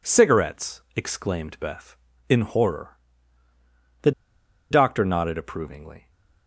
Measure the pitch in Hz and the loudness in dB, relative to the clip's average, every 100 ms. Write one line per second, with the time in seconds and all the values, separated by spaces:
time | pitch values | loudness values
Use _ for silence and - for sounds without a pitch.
0 | - - 202 113 80 - - - _ - | 2 4 6 6 2 -6 -14 -14 _ -10
1 | - - 104 87 78 - 76 73 - _ | -8 -8 -6 -6 -8 -10 -10 -10 -18 _
2 | _ _ _ 123 104 113 107 76 - _ | _ _ _ 0 0 0 0 -2 -14 _
3 | _ _ _ _ _ _ _ _ _ _ | _ _ _ _ _ _ _ _ _ _
4 | 147 - _ _ _ _ _ 147 131 - | -2 -2 _ _ _ _ _ 2 2 2
5 | 98 87 82 82 - 82 78 71 73 73 | 0 0 -2 -4 -8 -10 -10 -12 -18 -20
6 | _ _ _ _ | _ _ _ _